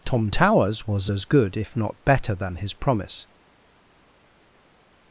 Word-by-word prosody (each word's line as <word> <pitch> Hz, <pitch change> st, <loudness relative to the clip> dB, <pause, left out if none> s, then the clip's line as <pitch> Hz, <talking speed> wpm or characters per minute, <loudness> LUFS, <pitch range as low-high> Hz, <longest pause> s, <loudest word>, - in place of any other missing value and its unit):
Tom 110 Hz, -5 st, -1 dB
Towers 110 Hz, +3 st, +3 dB
was 100 Hz, 0 st, -1 dB
as 100 Hz, 0 st, +1 dB
good, 110 Hz, -5 st, +2 dB
if 110 Hz, 0 st, -7 dB
not 110 Hz, -2 st, -5 dB
better 130 Hz, -7 st, +2 dB
than 90 Hz, -1 st, -7 dB
his 100 Hz, +1 st, -5 dB
promise. 105 Hz, -2 st, -3 dB
105 Hz, 130 wpm, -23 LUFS, 100-115 Hz, -, Towers